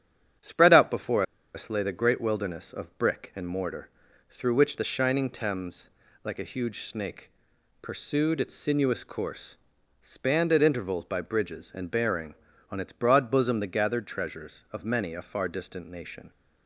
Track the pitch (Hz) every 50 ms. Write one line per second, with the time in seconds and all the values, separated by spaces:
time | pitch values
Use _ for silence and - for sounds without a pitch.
0 | _ _ _ _ _ _ _ _ - - - - 165 175 170 151 123 - - 104
1 | - - 120 107 95 _ _ _ _ _ - - - - 110 104 101 98 90 90
2 | 117 120 127 127 135 110 107 101 104 92 85 82 - - - - 95 - _ _
3 | 120 104 - - - - _ 98 90 87 90 95 92 85 78 76 71 - _ _
4 | _ _ _ _ _ _ - - - 123 120 131 143 139 - - 107 - - -
5 | 131 127 131 139 135 127 - - 117 104 98 92 92 90 - - - - _ _
6 | _ _ _ _ _ 110 104 - - - - 131 123 117 104 - - - - 110
7 | 101 90 - - - - _ _ _ _ _ _ _ _ _ _ - - 117 -
8 | - - - 147 151 160 160 143 127 - - - - 147 147 147 139 131 120 -
9 | - - - - 98 82 76 - - - - _ _ _ _ _ _ _ _ _
10 | - - - - - 127 143 160 170 160 160 151 147 156 139 127 95 90 95 85
11 | 85 _ 95 90 85 - 113 110 101 85 82 82 82 - - 92 92 82 104 117
12 | 117 113 95 82 80 78 76 _ _ _ _ _ _ _ 101 95 92 - - _
13 | - 120 131 139 127 113 131 131 127 120 120 107 104 92 98 107 104 107 117 120
14 | 104 - - - 90 80 - 82 78 73 - - _ _ - 98 87 110 120 120
15 | 101 85 80 87 - - - 104 95 90 82 92 87 - - 92 85 80 90 87
16 | 78 - - - - 82 _ _ _ _ _ _ _